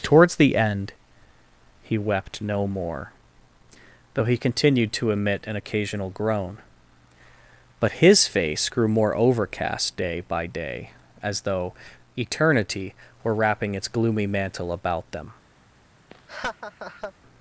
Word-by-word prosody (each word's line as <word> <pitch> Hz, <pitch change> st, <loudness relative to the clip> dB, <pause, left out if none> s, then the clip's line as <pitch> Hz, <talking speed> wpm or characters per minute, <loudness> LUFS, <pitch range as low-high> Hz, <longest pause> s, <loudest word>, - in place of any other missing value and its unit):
Towards 170 Hz, +4 st, +8 dB
the 145 Hz, -4 st, +6 dB
end 105 Hz, -3 st, 0 dB, 0.9 s
he 60 Hz, -, -3 dB
wept 105 Hz, 0 st, -3 dB
no 100 Hz, -1 st, -2 dB
more, 90 Hz, -4 st, -6 dB, 1.0 s
though -, -, +1 dB
he 120 Hz, +1 st, +2 dB
continued 125 Hz, -2 st, +2 dB
to 115 Hz, -3 st, 0 dB
emit 100 Hz, -1 st, -1 dB
an 110 Hz, -1 st, -6 dB
occasional 105 Hz, -1 st, -4 dB
groan; 105 Hz, 0 st, -3 dB, 1.2 s
but -, -, +1 dB
his 190 Hz, +4 st, +9 dB
face 75 Hz, -1 st, 0 dB
grew 115 Hz, -4 st, +1 dB
more 110 Hz, -1 st, +2 dB
overcast 115 Hz, -3 st, 0 dB
day 85 Hz, -1 st, -3 dB
by 85 Hz, 0 st, -3 dB
day, -, -, -9 dB, 0.3 s
as 105 Hz, -1 st, -3 dB
though 90 Hz, -2 st, -4 dB, 0.4 s
Eternity 110 Hz, -7 st, 0 dB, 0.3 s
were 115 Hz, -1 st, 0 dB
wrapping 105 Hz, -1 st, 0 dB
its 95 Hz, +1 st, -4 dB
gloomy 115 Hz, -3 st, 0 dB
mantle 95 Hz, -3 st, -4 dB
about 85 Hz, -1 st, -4 dB
them. -, -, -12 dB
105 Hz, 115 wpm, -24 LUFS, 95-115 Hz, 1.2 s, his